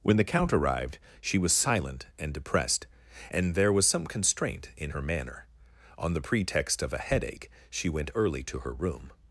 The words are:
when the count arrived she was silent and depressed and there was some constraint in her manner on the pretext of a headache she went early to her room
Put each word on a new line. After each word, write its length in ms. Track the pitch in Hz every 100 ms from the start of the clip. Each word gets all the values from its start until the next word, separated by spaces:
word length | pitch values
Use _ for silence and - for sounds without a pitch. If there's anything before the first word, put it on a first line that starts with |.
when 140 | - 107
the 60 |
count 280 | 104 175 165
arrived 460 | 95 71 64 64 - - -
she 160 | - 98
was 160 | 87
silent 540 | - 135 113 67 65 - -
and 160 | 78
depressed 540 | 71 - 90 62 - - - - - -
and 260 | 90 90 85
there 160 | 104
was 120 | 98
some 220 | 95 170 -
constraint 640 | 110 95 - 143 - - -
in 140 | 73
her 120 | 71
manner 460 | 67 80 62 - - - - - - -
on 160 | 82
the 80 | 82
pretext 640 | - 120 92 76 69 -
of 100 | 67
a 60 | -
headache 500 | - 135 - - - - -
she 180 | - -
went 220 | 78 71
early 280 | 117 107 65
to 160 | 67 64
her 160 | 62
room 380 | 62 87 65 - - -